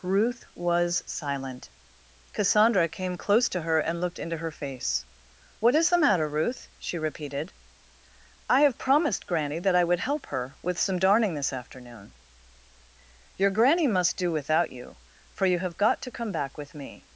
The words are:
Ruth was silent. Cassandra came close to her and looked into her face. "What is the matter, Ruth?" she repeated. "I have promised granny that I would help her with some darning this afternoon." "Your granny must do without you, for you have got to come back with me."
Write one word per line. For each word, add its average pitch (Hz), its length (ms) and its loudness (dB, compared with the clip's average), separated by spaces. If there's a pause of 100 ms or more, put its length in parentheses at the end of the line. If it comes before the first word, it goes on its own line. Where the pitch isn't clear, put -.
Ruth 202 520 0
was 175 500 0
silent. 135 640 -6 (640)
Cassandra 214 540 2
came 180 320 -6
close 214 300 2
to 175 120 -2
her 160 160 0
and 170 240 -2
looked 175 160 -4
into 165 200 -4
her 160 120 -4
face. - 560 -6 (540)
"What 240 160 4
is 330 160 2
the 349 60 2
matter, 202 300 4
Ruth?" 156 520 -2
she - 180 -8
repeated. 151 560 -4 (960)
"I 262 120 4
have 285 180 4
promised 285 480 2
granny 156 320 0
that 180 160 2
I 180 80 6
would 175 160 2
help 277 260 -2
her 131 380 -6
with 180 160 -2
some 190 180 0
darning 190 380 4
this 143 180 -4
afternoon." 123 600 -12 (1200)
"Your 196 140 2
granny 254 340 2
must 196 320 0
do 180 140 0
without 156 400 0
you, 127 260 -12 (360)
for - 120 0
you 180 140 2
have 180 180 -4
got 226 240 2
to - 160 -10
come 226 140 -4
back 147 260 -4
with 143 160 -8
me." 127 420 -12